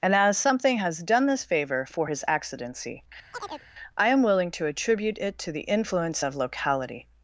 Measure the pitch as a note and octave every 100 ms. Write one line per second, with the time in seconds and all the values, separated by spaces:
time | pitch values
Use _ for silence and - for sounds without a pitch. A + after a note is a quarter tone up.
0 | F#3 G3 G3+ G3 C#4 C4 C4+ A#3+ F#3 D#3+
1 | E3+ A#3 C#4 C4+ - D#3+ C#3+ C3 C3 -
2 | D#3 D3 - D#3 - B2+ A#2+ B2+ A#2+ -
3 | - - - A#4+ G4+ D4+ - - - -
4 | G#3+ C4+ A#3 F#3+ F3 - D#3 D3 - A3
5 | G#3+ G#3+ G3+ - - D3+ - G#3 A3 F3+
6 | E3 A2 C#3 C#3 B2+ - D3 C#3 B2+ A#2
7 | - _